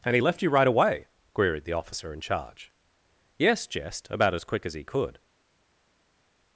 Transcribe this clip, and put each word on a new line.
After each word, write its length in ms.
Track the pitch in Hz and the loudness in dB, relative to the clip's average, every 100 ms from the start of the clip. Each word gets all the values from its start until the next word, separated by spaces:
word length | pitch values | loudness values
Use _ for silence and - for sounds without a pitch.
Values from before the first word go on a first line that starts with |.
'And 120 | 123 | 2
he 60 | 120 | 2
left 220 | 139 170 | 2 0
you 80 | 175 | 2
right 180 | 139 131 | 4 4
away?' 400 | 117 135 82 - _ _ | 4 2 0 -8 _ _
queried 320 | - 95 78 80 | 0 0 0 -4
the 80 | |
officer 400 | 82 - - 87 | -6 -6 -12 -10
in 80 | 76 | -12
charge. 500 | - 92 60 - - _ _ _ _ _ _ _ | -4 -6 -6 -16 -20 _ _ _ _ _ _ _
'Yes 300 | 208 226 - | 0 0 -4
jest 400 | 87 78 - - | -8 -8 -12 -10
about 240 | 104 101 | 2 2
as 120 | 87 - | 2 -4
quick 200 | 110 92 | -6 -6
as 80 | |
he 120 | 76 73 | -10 -6
could.' 340 | 139 117 - _ _ _ _ _ _ _ _ _ _ _ _ _ | -4 -4 -8 _ _ _ _ _ _ _ _ _ _ _ _ _